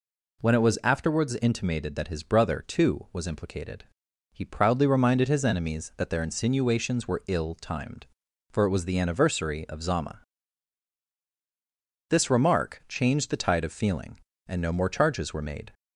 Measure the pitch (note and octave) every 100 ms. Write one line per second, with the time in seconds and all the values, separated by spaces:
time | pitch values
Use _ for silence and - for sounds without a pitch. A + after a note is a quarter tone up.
0 | _ _ _ _ A2+ A#2+ A2+ G#2+ A#2+ C3
1 | E3+ D#3 D3 A#2+ A#2+ A#2 F2+ D#2+ D2 D2
2 | D2+ D#2 - A2 G#2 D2+ - - D#3+ D#2
3 | - F2+ E2+ D#2 - D#2 D2+ - - _
4 | _ _ _ - - - G#2 B2 C#3 C3
5 | B2 B2+ B2+ D3 C3 F2+ D#2+ D#2 - -
6 | F#2 E2 D#2+ - A2+ C3+ B2 A#2 - B2
7 | A2 F2+ - F2+ D#2+ E2 - D#2 - -
8 | - _ _ _ _ - G2+ F#2+ F2 F#2
9 | F2 E2+ D3+ - D#2+ D2+ D#2+ D#2 E2+ F2
10 | D2 - _ _ _ _ _ _ _ _
11 | _ _ _ _ _ _ _ _ _ _
12 | _ E3 - B2 D#3 A2+ - - - -
13 | B2+ C#3+ - - - E2+ D#2+ - G#2 D#2
14 | - - _ _ - F2+ E2+ F2 F#2 -
15 | D#3 C3 D#2 D#2 D2+ D2 - _ _